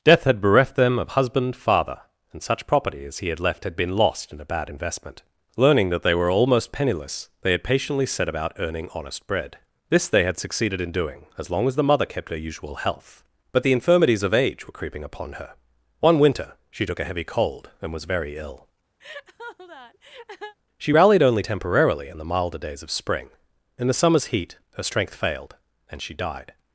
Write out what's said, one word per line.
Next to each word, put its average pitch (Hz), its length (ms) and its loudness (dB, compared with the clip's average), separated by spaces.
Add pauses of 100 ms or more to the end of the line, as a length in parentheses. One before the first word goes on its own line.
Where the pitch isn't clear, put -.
Death 165 200 8
had 117 180 2
bereft 104 340 4
them 123 220 4
of 98 120 -4
husband, 127 460 -2
father, 87 420 0 (360)
and - 80 -12
such - 260 -4
property 71 380 -2
as - 140 -12
he 95 80 -6
had 80 120 -4
left 87 260 -2
had 85 100 -6
been 90 200 -2
lost - 380 2
in 76 80 -14
a 76 40 -14
bad 80 240 -4
investment. 76 520 -10 (360)
Learning 120 320 4
that 87 120 -2
they 87 140 4
were 87 160 2
almost 117 400 2
penniless, 92 580 -4 (140)
they 95 80 2
had 87 120 0
patiently 135 440 -2
set 85 220 -2
about 80 280 -4
earning 82 380 -4
honest 71 320 -10
bread. 90 300 -4 (320)
This 175 180 2
they 101 160 4
had 90 160 -2
succeeded 95 420 -4
in 85 100 -4
doing 80 340 -4 (120)
as 76 120 -10
long 92 180 0
as 131 80 -2
the 143 80 0
mother 139 220 4
kept - 260 -10
her 82 60 -6
usual 78 380 -10
health. - 480 -6 (280)
But 127 120 2
the 131 100 4
infirmities 127 500 4
of 95 100 0
age 120 320 0
were - 80 -18
creeping 76 300 -10
upon - 300 -12
her. - 180 -14 (480)
One 160 200 4
winter 143 340 2 (180)
she - 140 -4
took 87 140 -6
a - 60 -4
heavy 85 200 -6
cold 85 440 -4 (120)
and 82 120 -8
was 78 120 -8
very 80 320 -4
ill. 73 300 -14 (2000)
She - 160 -2
rallied 180 320 6
only 117 180 4
temporarily 92 680 0
in 71 80 -14
the 78 80 -10
milder 87 320 -2
days 76 260 -10
of 82 80 -14
spring. - 380 -6 (500)
In 123 80 -2
the 127 60 2
summer's 165 320 2
heat 90 320 -6 (140)
her - 120 -10
strength - 320 -2
failed, 71 400 -6 (340)
and 73 120 -12
she - 140 -12
died. 71 380 -8 (220)